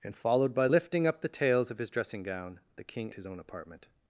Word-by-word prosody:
and 100 - -11
followed 125 +4 +2
by 130 +1 +4
lifting 170 0 +3
up 160 0 0
the 160 - -3
tails 125 -5 +2
of 120 - -11
his 120 - -5
dressing 105 -4 -5
gown, 90 -2 -8 0.2
the - - -15
King 110 -3 -9
his 95 -1 -13
own 95 -2 -11
apartment. - - -15
120 Hz, 235 wpm, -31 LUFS, 100-140 Hz, 0.2 s, by